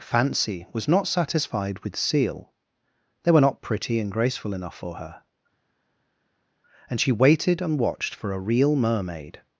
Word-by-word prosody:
Fancy 110 -7 0
was 115 -2 -4
not 185 +6 +3
satisfied 125 - -1
with - - -9
seal, - - -1 0.7
they 170 - +4
were 160 -3 +8
not 140 0 +2
pretty 115 +1 -2
and 105 -2 -4
graceful 115 -1 -2
enough 90 -3 -8
for 85 -1 -10
her, 80 +1 -13 1.7
and 120 - -3
she 130 - +3
waited 155 - +4
and 155 -5 -1
watched 120 - -1
for 100 -3 -6
a 95 - -5
real 120 +9 +2
mermaid. 95 - -3
115 Hz, 150 wpm, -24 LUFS, 100-145 Hz, 1.7 s, were